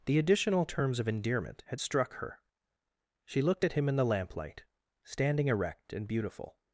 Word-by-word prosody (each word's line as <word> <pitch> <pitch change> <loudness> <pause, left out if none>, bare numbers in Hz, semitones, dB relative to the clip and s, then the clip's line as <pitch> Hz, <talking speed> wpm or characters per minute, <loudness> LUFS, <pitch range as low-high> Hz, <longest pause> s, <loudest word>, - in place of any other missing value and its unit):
The 135 +3 +3
additional 190 +2 +4
terms 135 -6 -1
of 115 - -2
endearment 110 +2 -2
had - - -7
struck - - 0
her. - - -9 0.8
She 135 - 0
looked 185 +5 +2
at 180 - +3
him 145 -1 +1
in 140 - +1
the 130 -2 +4
lamplight, 100 -6 -3 0.4
standing 145 +1 0
erect 95 - -2
and 105 +1 -6
beautiful. 110 -3 -5
135 Hz, 170 wpm, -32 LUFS, 110-150 Hz, 0.8 s, additional